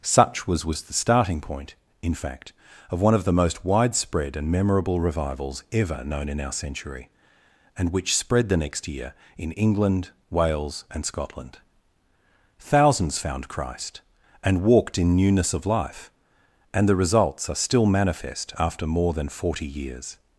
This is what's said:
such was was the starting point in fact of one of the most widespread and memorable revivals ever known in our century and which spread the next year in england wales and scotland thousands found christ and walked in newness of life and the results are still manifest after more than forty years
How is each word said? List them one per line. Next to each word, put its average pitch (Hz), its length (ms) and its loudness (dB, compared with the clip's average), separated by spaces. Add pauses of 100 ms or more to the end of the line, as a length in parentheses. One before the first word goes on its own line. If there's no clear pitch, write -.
such - 460 4
was 87 180 0
was 78 180 -4
the - 100 -16
starting 92 480 0
point 71 340 -12 (260)
in 85 140 0
fact - 380 -10 (360)
of 87 120 -2
one 107 120 6
of 101 100 2
the 92 100 2
most 87 300 2
widespread 92 720 0
and 76 160 -2
memorable 92 480 0
revivals 71 720 -4
ever 82 320 -2
known 71 240 -6
in 71 140 -6
our 67 100 -8
century 67 580 -10 (680)
and 87 140 0
which 90 260 0
spread 120 320 2
the 95 80 4
next 76 300 -4
year 65 260 -10 (240)
in 80 140 -8
england 101 580 2 (220)
wales 78 580 -2
and - 160 -8
scotland 67 540 -10 (1000)
thousands 143 600 4
found 67 320 -6
christ - 500 -10 (420)
and 92 220 2
walked 113 340 4
in 87 200 4
newness 95 340 4
of 78 140 -6
life 101 440 -4 (640)
and 101 140 4
the 101 80 6
results 90 540 2
are 76 60 -6
still 117 300 2
manifest 98 720 0
after 82 280 -2
more 85 260 0
than 76 160 -4
forty 82 380 -4
years 67 500 -10 (220)